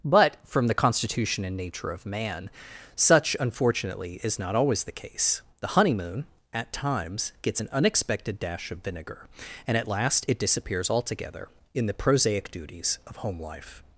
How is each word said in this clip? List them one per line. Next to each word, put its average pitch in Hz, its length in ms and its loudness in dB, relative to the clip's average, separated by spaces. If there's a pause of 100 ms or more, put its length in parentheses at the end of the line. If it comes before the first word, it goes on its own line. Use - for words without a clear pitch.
But, 156 400 6
from 123 240 2
the 113 60 4
constitution 113 720 2
and 92 100 -4
nature 90 360 -6
of 85 140 -10
man, 101 440 -6 (460)
such, - 440 6
unfortunately, 101 840 0
is 110 160 -2
not 95 160 -2
always 123 280 4
the - 80 -10
case. - 500 -2 (180)
The - 80 -6
honeymoon, 113 580 2 (280)
at 117 200 -6
times, 107 600 -4 (100)
gets - 180 -2
an 107 140 -4
unexpected 117 680 0
dash 85 320 -6
of 85 120 -8
vinegar, - 440 -10 (400)
and 113 100 2
at 117 120 -2
last 107 380 0
it 123 120 2
disappears 98 520 -2
altogether 107 580 -2 (240)
in 117 140 0
the 101 80 -2
prosaic 120 580 2
duties 82 560 -6
of - 100 -14
home 92 240 -6
life. - 440 -12 (140)